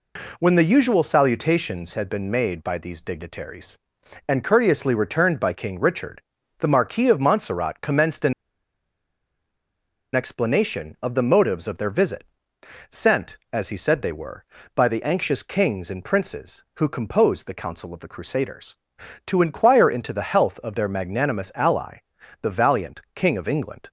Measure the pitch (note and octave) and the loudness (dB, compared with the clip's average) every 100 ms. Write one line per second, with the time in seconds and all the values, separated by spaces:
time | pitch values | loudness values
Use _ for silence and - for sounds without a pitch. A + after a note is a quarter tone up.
0 | _ - - - F3 F3 E3 C4+ B3 G3+ | _ -18 -18 0 4 6 6 4 6 2
1 | D3+ D3+ C#3 A#2 D#3+ E3 - F2+ E2+ - | 4 4 4 2 2 0 0 -6 -6 -6
2 | G2+ G#2 G2 A#2+ A2 E2+ F#2 F2 F2+ E2+ | -4 -4 -2 0 0 -2 -6 -6 -6 -10
3 | - E2+ E2+ - D2+ F2+ - - _ _ | -8 -8 -10 -12 -12 -12 -16 -20 _ _
4 | _ - - C3+ - A3+ A3+ D3 C#3 A2+ | _ -12 -2 -2 4 4 4 2 2 0
5 | G2+ D#3 F3+ C#3+ G2 - G#2+ F#2 D3 F3+ | 0 2 0 2 -2 -2 -8 0 -2 -2
6 | C#2+ - _ _ _ _ D#3 C#3 A#2 - | -12 -14 _ _ _ _ 2 2 2 0
7 | B3+ E3 C#3 G#3 - F2 D#2+ - - C#3+ | 2 4 4 2 -2 -2 -4 -4 -2 2
8 | D#3+ - C#3 B2+ _ _ _ _ _ _ | 0 0 -2 -2 _ _ _ _ _ _
9 | _ _ _ _ _ _ _ _ _ _ | _ _ _ _ _ _ _ _ _ _
10 | _ B2+ - - A#2 D3+ G#3+ - D#2 - | _ -4 -4 -4 0 0 0 -6 -10 -8
11 | B2 B2 A#2+ F#3+ C#3+ F2 G#2 F#2 G#2 A2+ | -4 -2 4 4 4 -2 -6 -4 -2 0
12 | F#3 G2 _ _ _ _ - - - - | -2 -2 _ _ _ _ -20 -20 -18 0
13 | A3+ D#3 F2+ - _ A2+ F#2+ G2 - D#3 | 2 2 -2 -16 _ -6 -4 -4 0 0
14 | F#2+ D#2 D2 - _ - - - B2 A2+ | 0 -6 -12 -14 _ -20 -6 2 2 2
15 | C#3 F3 - C#3 - F#3+ F3 F#2+ F2 F#2+ | -2 -2 -2 -4 -2 0 0 0 -6 -8
16 | - G3+ - D2 B1+ - _ - D3 - | 0 0 0 -10 -12 -20 _ -2 -2 -2
17 | A2 G3+ G3+ F2+ - - G2 E2+ F2+ E2+ | -2 4 4 2 -8 -8 -8 -8 -12 -14
18 | - - - C3 C3 - - - _ _ | -14 -12 -6 -4 -4 -8 -18 -20 _ _
19 | - - - F#3 E3+ - A#3 C4 E3 B2 | -20 -16 -2 0 0 4 6 8 6 2
20 | - G2+ G2 G3+ A2 - A#2 G#2+ G#2 G2 | -6 -6 0 2 2 -2 -8 -4 -2 -2
21 | F2+ G#2 C#3+ G#2 F#2+ - D3 G#2 - - | -4 -2 -2 -2 -6 -2 0 0 -4 -16
22 | _ _ - - A2 F#2+ B2 B2 E2+ - | _ _ -20 -6 -4 2 2 2 -4 -14
23 | _ - F#3 G#2+ F2 D3 - - - | _ 0 0 0 -2 -2 -4 -12 -18